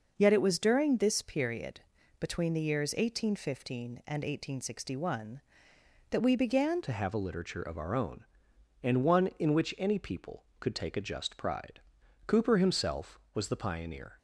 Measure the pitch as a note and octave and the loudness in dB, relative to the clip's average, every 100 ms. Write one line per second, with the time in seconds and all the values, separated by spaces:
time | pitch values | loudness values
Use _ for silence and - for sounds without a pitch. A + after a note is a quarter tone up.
0 | _ - G#3 G#3 F#3+ E3+ G#3+ B3+ D4+ B3 | _ 4 6 6 4 2 2 4 4 4
1 | G#3 - - D#3+ A#2+ A2+ C#2 - _ _ | 2 0 -4 -2 -2 -4 -8 -12 _ _
2 | _ _ E3 - E3 D#3+ D#3 D3+ D3 - | _ _ -6 -2 0 0 0 0 0 0
3 | A#3 - A3 G3+ - C3 - B2 A#2+ A#2+ | -2 0 -2 -2 -4 -6 -6 -8 -8 -12
4 | - D3 A#2 C#3+ - C3+ - A#2+ - C3+ | -6 -4 -4 -6 -6 -6 -6 -10 -8 -4
5 | F3 A#2+ G#2+ C3+ _ _ - _ _ _ | -2 -4 -6 -14 _ _ -20 _ _ _
6 | _ - B3 B3+ B3 C4 D4 F4 - G#2 | _ 2 2 2 2 2 2 -2 -4 -2
7 | G2 G#2+ F#2+ E2+ E2+ F2+ D2 E2+ D#2+ B2 | -2 0 -2 -6 -6 -6 -6 -6 -2 -2
8 | F#2 - - - _ _ _ _ B2 B2+ | -2 -8 -18 -20 _ _ _ _ 0 2
9 | C#3 F3+ F#3 - D#3+ D3+ D#3+ - F#3+ G#3 | 6 4 4 0 2 2 0 -2 -2 -2
10 | - F#3 - - _ _ B2+ - E2+ G#2+ | -4 -10 -8 -16 _ _ -4 -2 -4 -4
11 | G2 C2+ - - F#2 C#2 - - - _ | -6 -6 -6 -4 -4 -4 -8 -20 -20 _
12 | - _ - G#3+ A3+ G#3+ F#3 F3+ E2 C#2+ | -20 _ 2 2 6 4 4 2 -2 -2
13 | - - _ A2 G#2 B2 G#2 E2 E2 D#2 | -8 -20 _ -6 -4 -2 -2 -4 -6 -8
14 | G#1+ - | -12 -16